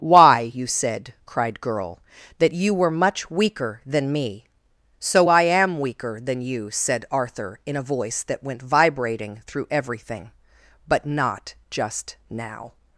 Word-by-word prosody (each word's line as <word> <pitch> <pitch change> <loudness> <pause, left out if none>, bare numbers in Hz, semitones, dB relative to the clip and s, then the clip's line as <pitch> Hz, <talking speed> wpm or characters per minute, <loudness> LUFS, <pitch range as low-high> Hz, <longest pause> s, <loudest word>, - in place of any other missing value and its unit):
"Why, 165 -5 +10
you 120 +2 -6
said," 120 - -2
cried 115 -4 -3
girl, 100 -8 -6 0.4
"that 165 -1 +4
you 195 +4 +1
were 180 -3 +3
much 185 +4 0
weaker 165 - -2
than 140 0 -1
me." 120 -7 -4 0.5
"So 180 -2 +5
I 170 0 +7
am 180 -2 +3
weaker 120 -4 -6
than 125 0 -4
you," 125 -5 -6
said 110 0 0
Arthur, 125 -3 -4
in 145 - -6
a 140 - -4
voice 125 -4 -3
that - - -6
went 130 -2 -9
vibrating 120 -7 +1
through 140 - -7
everything, 120 -6 -5 0.6
"but - - +1
not 145 0 -3
just - - -5
now." 110 -1 -11
130 Hz, 150 wpm, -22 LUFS, 115-160 Hz, 0.6 s, Why